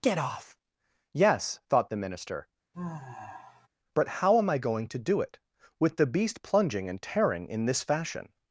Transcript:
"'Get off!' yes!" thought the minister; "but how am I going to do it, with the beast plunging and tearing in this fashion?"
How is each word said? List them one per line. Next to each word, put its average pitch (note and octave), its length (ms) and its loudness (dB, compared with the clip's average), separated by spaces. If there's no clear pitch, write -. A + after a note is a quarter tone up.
"'Get G3+ 140 2
off!' - 400 -6
yes!" D3+ 460 2
thought A#2+ 220 4
the G#2 100 -4
minister; F2+ 460 -8
"but D3+ 140 2
how G3+ 300 4
am G3+ 120 2
I D3 80 2
going A2+ 300 -2
to B2+ 100 -8
do D#3 220 0
it, - 180 -6
with D#3+ 180 2
the D3+ 100 4
beast F3 360 -2
plunging G#2+ 480 0
and F#2+ 100 -8
tearing G#2 460 0
in A2+ 200 -2
this B2+ 180 0
fashion?" - 480 -4